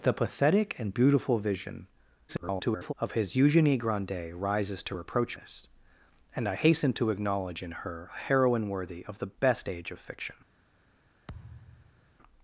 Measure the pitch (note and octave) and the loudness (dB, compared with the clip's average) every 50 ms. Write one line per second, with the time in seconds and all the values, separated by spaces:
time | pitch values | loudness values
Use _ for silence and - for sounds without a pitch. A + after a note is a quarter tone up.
0 | - C3 A2 - A#2+ - - - C#3 D3+ F3 G#3 G#3+ - - - A#2 G2+ F#2 A#2+ | 2 2 2 2 -2 -2 0 2 4 4 4 4 2 0 -4 -6 -6 -4 2 4
1 | B2 C#3+ C#3 C3+ - - B2 A2 G2+ G#2+ G2 F#2+ - G2 F#2+ F#2 F#2 _ _ _ | 6 6 6 4 4 2 0 2 2 -2 -2 -2 -4 -10 -12 -12 -14 _ _ _
2 | _ _ _ _ _ - - - - F2 F#2+ G#2+ - B2 A2 - - - C3+ - | _ _ _ _ _ -8 -8 -6 -4 -2 -4 0 0 -2 -2 -2 -4 -8 -4 -4
3 | A#2+ G#2 - A2+ G#2 F#2 - B2+ C3+ D3 D3 E3 D#3 D3 C#3 A#2+ A#2 A2+ G#2+ G2+ | -4 -2 0 0 0 2 4 4 4 6 6 6 6 6 2 2 0 0 0 0
4 | G2 F#2 G2 F2+ E2+ E2 E2+ F2 F#2+ G2 G2+ G#2+ G#2 F#2+ G2+ F2+ - - G2 F2 | -2 -4 -4 -6 -6 -8 -6 -4 -2 0 2 0 0 -2 -4 -6 -6 -6 -6 -6
5 | D#2+ - - A#2 F#2 - - - - - - - - - - - _ _ _ _ | -8 -2 -2 -2 0 0 -4 -14 -14 -16 -18 -18 -18 -20 -20 -20 _ _ _ _
6 | _ _ _ _ _ _ - C3+ A#2 G2+ F#2+ - - D#3+ D#3+ - - C3+ A#2+ - | _ _ _ _ _ _ -6 -4 -4 -4 -4 4 4 4 4 6 2 0 2 2
7 | B2 A2 G#2 G2 G#2 G#2 G2+ G2+ F#2+ F2+ F2 - F#2 F2 E2 - - F#2+ E2+ E2 | 0 0 0 0 0 0 0 0 -2 -4 -6 -8 -8 -10 -10 -8 -8 -8 -8 -10
8 | F2 - - - - - C#3 C3+ C3 B2+ A#2+ A#2 A2 G2+ G2 F#2+ F#2 F2 F2 E2+ | -12 -14 -14 -12 -2 2 4 4 4 4 4 2 0 -2 -2 -4 -4 -6 -8 -10
9 | - - G2+ - G#2 G2 _ - C3+ C3 A#2 - - G#2 F2+ F2 F2 - F#2 - | -10 -12 -8 -8 -8 -8 _ 0 2 2 2 2 -2 -6 -6 -6 -8 -10 -12 -12
10 | - - - - - - - _ - _ _ _ _ _ _ _ _ _ _ _ | -12 -16 -12 -10 -12 -12 -12 _ -20 _ _ _ _ _ _ _ _ _ _ _
11 | _ _ _ _ _ - - - - - - - - - - - - - _ _ | _ _ _ _ _ -16 -16 -16 -16 -18 -18 -20 -20 -20 -20 -20 -20 -20 _ _
12 | _ _ _ _ - _ _ _ | _ _ _ _ -20 _ _ _